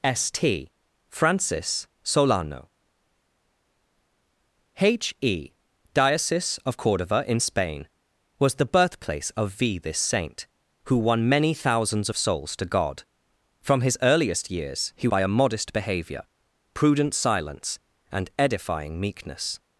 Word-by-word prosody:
S 130 -4 +2
T. - - -1 0.4
FRANCIS 185 +4 +1 0.2
SOLANO. 95 - +1 2.1
H 215 +5 +3
E 95 - -1 0.4
diocese 160 +5 +2
of 130 -2 -2
Cordova, 100 -6 0
in 115 -2 +1
Spain, 85 - -1 0.5
was 135 -3 +3
the 145 - +1
birthplace 175 - +1
of 105 -2 -1
V 105 -1 -1
this 80 -2 -4
Saint, - - -1 0.4
who 130 - +2
won 115 +1 +2
many 150 +3 +4
thousands 110 -6 0
of - - -4
souls - - -1
to - - -5
God. - - -2 0.6
From 140 -3 +2
his 130 -2 +2
earliest 130 - +3
years 85 -7 -4
he 125 - -1
by 95 -3 +2
a 95 +2 0
modest 115 -4 +1
behavior, 100 -6 -4 0.5
prudent 145 -1 +3
silence, - - -1 0.3
and 95 -2 -4
edifying 80 - -1
meekness. 100 0 -6
115 Hz, 120 wpm, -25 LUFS, 95-140 Hz, 2.1 s, many